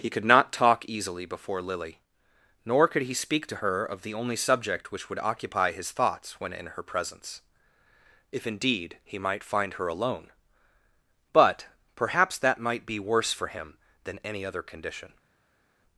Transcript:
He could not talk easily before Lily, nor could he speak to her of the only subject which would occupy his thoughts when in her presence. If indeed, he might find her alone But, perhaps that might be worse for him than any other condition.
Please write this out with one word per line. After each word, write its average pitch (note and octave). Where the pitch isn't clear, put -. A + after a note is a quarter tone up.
He A#2
could G#2+
not B2
talk A#2+
easily F#2
before F#2
Lily, F2
nor C3+
could D3+
he B2+
speak D3+
to G2+
her G2
of F#2+
the G#2+
only A#2
subject A2
which -
would F#2+
occupy G2
his F2
thoughts -
when F#2
in F2
her F2+
presence. -
If B2
indeed, G#2
he -
might F#2+
find G2+
her F#2
alone F2+
But, A#2+
perhaps E3
that C3
might A#2
be A2
worse A2
for F2+
him D#2
than F#2+
any G#2
other F2+
condition. E2